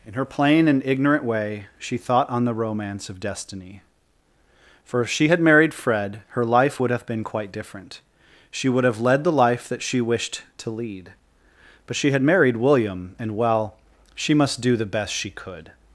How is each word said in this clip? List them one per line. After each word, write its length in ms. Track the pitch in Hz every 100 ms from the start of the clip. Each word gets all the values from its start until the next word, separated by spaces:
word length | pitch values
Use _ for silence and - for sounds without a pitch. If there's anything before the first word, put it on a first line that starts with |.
In 80 | 117
her 120 | 107
plain 420 | 135 - 143 156 160
and 140 | 135
ignorant 400 | 131 135 143 147
way 440 | 120 110 107 104 101 _
she 200 | - 120
thought 320 | - 123 143
on 160 | 120
the 100 | 120
romance 520 | 113 113 107 104 101 -
of 120 | 92
destiny. 640 | 101 95 - 98 90 98 _ _ _ _ _ _ _ _ _ _
For 180 | - 123
if 80 | 117
she 200 | - 151
had 120 | 175
married 340 | 160 151 156
Fred 480 | - - 107 101 107 _
her 180 | - 117
life 340 | 120 139 -
would 120 | 123
have 160 | 123 -
been 180 | 113
quite 280 | 107 110 104
different. 500 | 104 104 101 90 - _ _ _ _ _
She 160 | - 135
would 160 | 127
have 160 | 127 110
led 240 | 120 135
the 80 | 165
life 360 | 147 123 120 -
that 140 | 123
she 200 | - 127
wished 400 | 117 117 - - - -
to 120 | -
lead, 440 | 110 117 95 85 - _ _ _ _ - _ -
but 100 | 120
she 160 | 143
had 100 | 135
married 340 | 139 185 131 113
William 600 | 131 139 107 92 90 -
and 180 | 113 104
well, 420 | 117 110 107 _ _ _ _
she 200 | - -
must 260 | 151 139 -
do 160 | 123 117
the 100 | 107
best 280 | 107 104
she 160 | - 101
could. 420 | - - 85 80 _ _